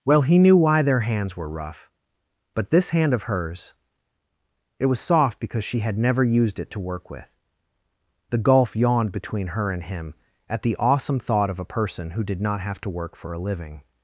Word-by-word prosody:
Well 145 +1 +5
he 170 +6 +5
knew 185 0 +9
why 155 -2 +5
their 135 -4 +2
hands 105 -5 -3
were 80 -3 -7
rough; 80 +1 -10 0.7
but 110 -3 -4
this 175 +3 +5
hand 160 -4 +2
of 120 0 -2
hers... 90 -3 -5 1.0
It 135 - +2
was 130 -3 +1
soft 150 - +3
because 115 -3 -5
she 120 +2 -2
had 110 -1 -3
never 125 +4 +2
used 115 -3 +1
it - - -8
to 105 - -7
work 90 -2 -8
with. - - -15 1.0
The 120 - 0
gulf 130 +1 +4
yawned 120 -2 +2
between 95 -1 -6
her 105 -2 -2
and 90 -3 -5
him 80 -3 -9 0.3
at 115 - -5
the 115 -3 0
awesome 135 +2 +2
thought 105 -4 0
of 95 - -8
a 90 - -9
person 90 -6 -4
who 110 +3 -4
did 100 -2 -5
not 105 -1 -2
have 100 +1 -7
to 100 - -7
work 85 -2 -8
for 85 +1 -11
a 85 - -8
living. 85 -6 -7
110 Hz, 205 wpm, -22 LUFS, 90-125 Hz, 1.0 s, knew